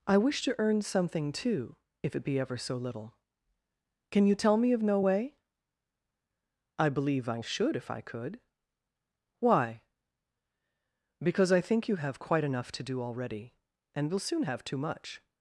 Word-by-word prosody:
I 195 0 +7
wish 270 +8 +3
to 265 -4 +1
earn 215 -1 +3
something 175 -7 -1
too, 150 - -3 0.3
if - - -3
it - - -4
be 140 -2 0
ever 130 -1 -3
so 125 +2 -5
little. 120 -3 -8 1.0
Can 200 -1 +6
you 200 - +7
tell 210 +1 +5
me 245 +3 +4
of 240 -2 +2
no 205 -2 +3
way?" 200 +9 +2 1.4
"I 155 - +5
believe 140 -3 -1
I 115 0 -3
should 215 - 0
if - - -9
I - - -6
could. - - -10 1.0
Why? 145 - +3 1.4
Because 180 +2 +3
I 185 -1 +7
think 225 +5 0
you 210 - +2
have 145 -4 -5
quite 165 -4 +1
enough 130 -3 -3
to - - -6
do 130 -1 -5
already, 120 -1 -8 0.4
and 145 +1 -2
will 195 +1 -1
soon 325 - -1
have - - -4
too - - -6
much. - - -6
175 Hz, 170 wpm, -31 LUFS, 130-210 Hz, 1.4 s, I